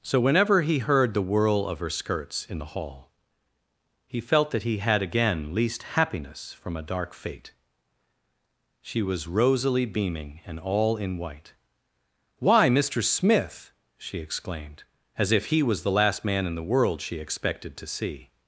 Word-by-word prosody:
So 130 - +2
whenever 185 - +5
he 155 -1 +1
heard 130 -3 +3
the 105 - +1
whirl 105 +1 +2
of - - -5
her - - -4
skirts - - -4
in 80 - -6
the 75 -1 -10
hall 70 -7 -9 1.0
he 120 - -5
felt 150 +6 +3
that - - -2
he 115 -3 -2
had 105 -1 +2
again 95 -7 0
leased 115 +2 -1
happiness 75 - -2
from 85 - -9
a 80 - -6
dark 90 +2 -5
fate. - - -11 1.3
She 115 - -3
was 95 -5 -3
rosily 125 +6 +2
beaming 85 -8 -5
and 80 -2 -9
all 105 +5 0
in 95 -4 -5
white. 80 -3 -11 0.9
"Why, - - +6
Mister 140 +2 +2
Smith," 210 +3 +2 0.3
she - - -8
exclaimed, 80 -2 -7 0.4
as 105 0 +1
if 105 -1 +3
he 160 0 +3
was 115 -9 0
the 100 - 0
last 105 +1 +2
man 100 -2 0
in 85 - -5
the 80 - -6
world 95 - +1
she 85 - -5
expected 75 -1 -5
to - - -11
see. - - -6
105 Hz, 165 wpm, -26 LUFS, 85-120 Hz, 1.3 s, Why